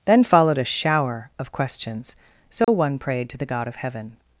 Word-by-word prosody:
Then 225 +5 +7
followed 165 - +5
a 130 - -1
shower 135 -4 0
of 130 - -10
questions, 120 -3 -4 0.3
so 230 0 +2
one 155 -10 +1
prayed 125 -2 -5
to - - -6
the 145 - -6
God 120 -3 -5
of 120 0 -10
heaven. 115 -3 -9
130 Hz, 190 wpm, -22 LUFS, 120-155 Hz, 0.3 s, Then